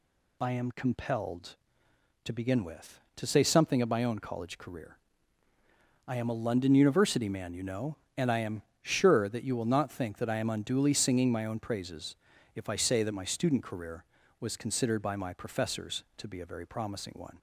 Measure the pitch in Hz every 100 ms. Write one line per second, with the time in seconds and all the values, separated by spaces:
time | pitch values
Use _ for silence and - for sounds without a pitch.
0 | _ _ _ _ 127 123 123 - 127 113
1 | - 123 90 87 - - _ _ _ _
2 | _ _ - 117 120 127 85 78 - -
3 | _ - - 147 135 165 156 131 117 117
4 | 120 107 - 90 87 - - 85 76 -
5 | _ _ _ _ _ _ _ _ _ _
6 | - 123 117 113 117 123 135 139 143 143
7 | 208 127 107 95 90 87 95 95 139 147
8 | _ - 127 113 110 107 _ _ - -
9 | 190 135 101 117 135 120 113 135 139 -
10 | 117 101 113 110 113 107 104 131 143 139
11 | - 127 127 113 110 110 - 107 87 78
12 | - - _ - _ - - 104 - 120
13 | 107 101 92 - 175 127 - 90 85 82
14 | _ _ _ _ 117 - 110 - 123 110
15 | 101 101 90 90 - - 123 - 85 -
16 | _ - 107 92 87 87 87 - 107 98
17 | - - 87 -